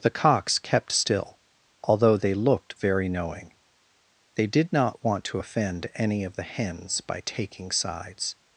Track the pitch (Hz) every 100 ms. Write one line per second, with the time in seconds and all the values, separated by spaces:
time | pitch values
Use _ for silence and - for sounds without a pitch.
0 | 131 - 156 120 - - - 123 - -
1 | - 101 - - _ _ _ _ - 107
2 | 113 107 101 98 123 117 _ - 101 95
3 | 95 90 85 80 - _ _ _ _ _
4 | _ _ _ - 107 147 160 156 120 -
5 | 117 101 - 92 - - 101 87 - -
6 | 110 104 95 - 95 - 101 85 92 -
7 | - 87 - - 98 - 92 - 95 85
8 | 85 92 - - _